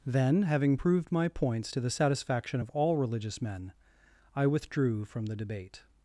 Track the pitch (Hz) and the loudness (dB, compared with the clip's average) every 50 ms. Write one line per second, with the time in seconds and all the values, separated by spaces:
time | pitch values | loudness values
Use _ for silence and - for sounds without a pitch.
0 | _ 135 123 135 131 131 151 196 208 165 151 143 143 143 139 131 - 175 180 180 | _ 0 0 2 4 4 4 2 2 2 2 2 4 4 2 4 4 2 2 2
1 | 165 - 175 165 165 170 - - 151 127 113 117 107 - - 139 120 123 - - | 2 0 0 0 0 0 0 0 0 0 0 -2 -4 -4 -4 -2 -2 -2 0 2
2 | 156 143 143 - - - 131 120 - - - 127 113 110 - 147 147 165 165 147 | 2 2 2 0 -2 -4 -4 -4 -2 -4 -4 -4 -4 -4 -2 0 0 2 2 2
3 | 135 113 117 113 104 110 - - 123 110 98 92 92 95 - _ _ _ _ _ | 0 0 -2 -4 -4 -6 -6 -4 -6 -6 -6 -8 -10 -12 -14 _ _ _ _ _
4 | _ _ _ _ _ _ _ 139 139 139 147 151 - - - 147 135 123 113 104 | _ _ _ _ _ _ _ 2 2 2 2 0 -2 -2 -2 0 0 2 0 -2
5 | 104 - - 117 107 107 110 104 110 101 110 101 92 95 - - - _ _ _ | -6 -6 -6 -6 -6 -4 -6 -6 -6 -6 -6 -8 -8 -12 -18 -20 -20 _ _ _